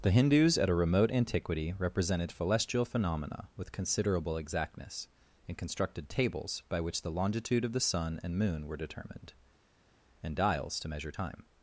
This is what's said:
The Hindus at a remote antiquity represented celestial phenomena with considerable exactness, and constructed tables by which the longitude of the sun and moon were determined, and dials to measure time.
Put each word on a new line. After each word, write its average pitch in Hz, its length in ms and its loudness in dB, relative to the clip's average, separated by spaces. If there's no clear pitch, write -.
The 98 100 4
Hindus 143 460 6
at 92 120 4
a 90 40 4
remote 87 380 4
antiquity 87 640 0
represented 90 540 0
celestial 110 540 0
phenomena 82 720 -2
with - 160 -8
considerable 90 640 0
exactness, 80 720 -6
and 85 120 -8
constructed - 520 -4
tables - 600 -2
by 87 100 0
which 82 220 -4
the 87 100 -6
longitude 107 540 0
of 117 80 -4
the 123 80 0
sun 82 420 -2
and 87 160 -2
moon 82 280 0
were 76 100 -6
determined, - 560 -10
and 80 100 -4
dials 90 460 0
to - 80 -8
measure 76 240 -6
time. - 340 -8